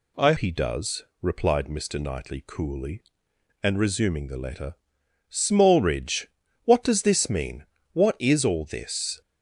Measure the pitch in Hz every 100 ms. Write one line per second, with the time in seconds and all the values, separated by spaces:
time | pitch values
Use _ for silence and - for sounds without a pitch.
0 | _ - 143 160 - 82 64 60 - -
1 | - _ 90 - 90 73 73 76 - 73
2 | 71 65 - 69 - - 76 69 69 101
3 | _ _ _ _ _ _ 101 98 107 95
4 | 107 78 69 65 65 67 71 - _ _
5 | _ _ _ - - 202 196 175 90 69
6 | 64 - - _ _ _ - 240 - 214
7 | 208 190 - 90 65 64 - _ _ 160
8 | 208 - 123 151 123 82 76 58 - -
9 | - - _ _